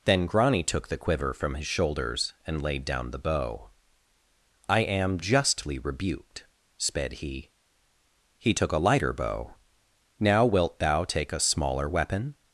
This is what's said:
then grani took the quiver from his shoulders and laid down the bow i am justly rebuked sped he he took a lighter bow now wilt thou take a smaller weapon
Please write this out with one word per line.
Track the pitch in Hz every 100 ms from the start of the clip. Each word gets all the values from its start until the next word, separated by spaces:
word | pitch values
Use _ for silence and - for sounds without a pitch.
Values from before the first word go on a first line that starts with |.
then | - 95
grani | 87 107 131 107
took | - 76 -
the | 76
quiver | - 78 69
from | 64 76
his | 69 76
shoulders | - 80 71 58 60 - _
and | - 78
laid | 73 69
down | 69 65 62
the | 64
bow | 80 78 60 55 - _ _ _ _ _ _ _ _ _ -
i | 104
am | 110 98 95 92
justly | 87 135 139 - 73 67
rebuked | 71 69 98 67 - - - _ _ _
sped | - - 67
he | - 73 67 - _ _ _ _ _ _ _ _ _
he | 117
took | 101 90
a | 82
lighter | 92 139 65
bow | 58 58 52 58 - _ _ _ _ _ _
now | 104 104
wilt | 123 95 85 -
thou | 80 76
take | 92 78 73
a | 78
smaller | - - 71 67 71
weapon | 85 76 95 139 143 _